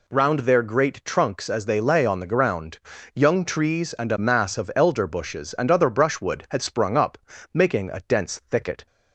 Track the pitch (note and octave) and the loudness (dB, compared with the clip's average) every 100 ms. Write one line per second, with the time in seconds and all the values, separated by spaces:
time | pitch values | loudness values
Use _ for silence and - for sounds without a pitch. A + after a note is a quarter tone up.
0 | _ C3 C#3 D#3 B2 B2+ A2+ A2+ C#3 - | _ 2 2 2 4 4 4 0 0 -2
1 | - - C3+ G2 - A2 G#2 G#2+ A#2+ E3 | -2 0 0 -2 -6 -4 0 0 2 2
2 | A#2+ F#2+ F2 A#2+ B2+ F2 D#2+ - - - | 2 -2 -2 0 2 0 -8 -16 -20 -20
3 | - - C#3+ F#3 E3+ D#3+ D#3 E3 E3 - | -12 2 4 4 -2 -2 -2 -2 -4 -6
4 | A#2 G#2 A2 A#2+ G2 - F#2+ - E3+ C3+ | -4 -2 2 0 0 -4 -4 2 2 2
5 | F#2 F2 D#2+ D#2+ D2+ - B2+ F3 D3 A2 | -2 -4 -8 -10 -10 -4 0 2 2 2
6 | D#3 - F#2 D2 - - - - F#2+ B2+ | 0 0 -4 -4 -6 -6 -4 -2 0 2
7 | A#2 - _ - - D#3 F#3 A2 F#2+ - | 0 -4 _ -20 -6 0 0 0 -4 -10
8 | - A2+ F2 - _ - - C#2+ - _ | 0 0 0 -10 _ -4 -4 -10 -14 _
9 | _ | _